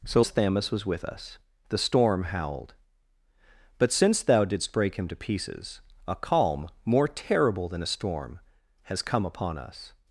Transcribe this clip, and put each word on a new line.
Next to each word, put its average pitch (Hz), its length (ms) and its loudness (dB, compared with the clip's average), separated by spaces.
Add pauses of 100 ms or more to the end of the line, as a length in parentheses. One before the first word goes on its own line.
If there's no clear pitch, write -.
So 117 200 4
as 117 120 4
Thammus 101 380 2
was 104 160 -4
with 87 180 -2
us, - 340 -12 (320)
the 104 80 -2
storm 107 460 2
howled, 78 500 -6 (1040)
but 123 140 2
since 208 300 4
thou 113 220 6
didst 95 280 -2
break 101 240 0
him 92 120 -4
to 87 80 -8
pieces - 680 -8 (260)
a 95 80 -4
calm 80 520 0 (160)
more 131 240 4
terrible 120 600 0
than 87 140 -6
a 80 40 -4
storm 78 540 -6 (440)
has - 180 -6
come 107 240 0
upon 85 320 -6
us. - 360 -16 (160)